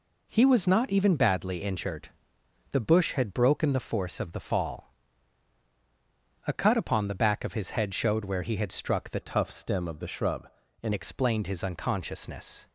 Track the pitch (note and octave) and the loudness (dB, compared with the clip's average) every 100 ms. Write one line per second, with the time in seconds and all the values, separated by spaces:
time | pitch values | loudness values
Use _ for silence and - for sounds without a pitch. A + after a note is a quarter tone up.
0 | _ _ _ - C4+ B3 F3+ F3+ F3+ G3 | _ _ _ 4 6 6 4 2 2 2
1 | G3 D3+ A2 F#2 F#2 F2+ G2 F#2 F#2+ D#2 | 2 4 4 2 -2 -2 -2 -2 -4 -6
2 | - _ _ _ _ _ _ C3+ A2 F3 | -12 _ _ _ _ _ _ -4 4 4
3 | E3+ - A2 - B2 D3 D3 C3 - A2 | 4 -2 -2 2 2 4 2 0 -2 -4
4 | F2+ - F2+ G2 - G#2 D#2+ B1 _ _ | -2 -4 -4 -6 -2 -2 0 -6 _ _
5 | _ _ _ _ _ _ _ _ _ _ | _ _ _ _ _ _ _ _ _ _
6 | _ _ _ _ - - G#3 A#3+ - A2+ | _ _ _ _ -6 0 2 2 2 0
7 | G2+ F#2+ A2 G#2 G2+ A2 F#2+ - G#2 - | 0 2 2 2 -2 -4 -2 -2 -2 0
8 | A2+ A2 G2 F#2 F2 G2+ G#2 - - G2 | 0 0 0 -2 0 -2 -2 -4 0 -2
9 | - - - A2+ F#2+ - - G2 E2+ D#2 | -2 -8 -2 -2 -2 -6 -2 -2 -2 -4
10 | F2 - G2 C#2+ - _ _ _ A2+ G#2 | -8 -2 -2 -2 -8 _ _ _ -4 -2
11 | - - B2 A2 F#2+ F#2 F#2+ F2 - G2+ | -4 0 0 0 -2 -2 -4 -2 -2 -2
12 | - D#2+ - - - - - | -4 -6 -6 -8 -8 -10 -12